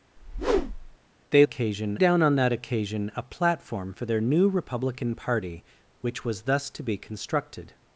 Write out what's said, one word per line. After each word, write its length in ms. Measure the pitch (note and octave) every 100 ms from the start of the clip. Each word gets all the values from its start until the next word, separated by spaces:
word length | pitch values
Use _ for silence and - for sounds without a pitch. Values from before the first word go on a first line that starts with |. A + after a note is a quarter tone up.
| _ - - - F4+ A4+ - - - - _ _ _
They 140 | C#3+
occasion 580 | C#3+ - A2+ G2+ G#2+ G#2
down 240 | F3+ F3
on 140 | D#3
that 180 | C#3 B2+
occasion 580 | A#2+ - A#2 G#2 G#2+ G#2
a 80 | -
platform 680 | - - E3+ E3+ - G#2+ F#2+
for 120 | F#2+
their 160 | A2+ A2+
new 280 | A2+ D#3 G3
Republican 680 | F#3 - A#2+ C3 B2+ A#2+
party, 500 | A2+ - A#2 F#2 E2 _ _ _ _
which 240 | B2 A#2+
was 180 | A#2+ G#2
thus 260 | G#2+ C#3 -
to 120 | -
be 140 | B2 G2+
constructed. 760 | - G#2+ - D3+ - - E2+ - _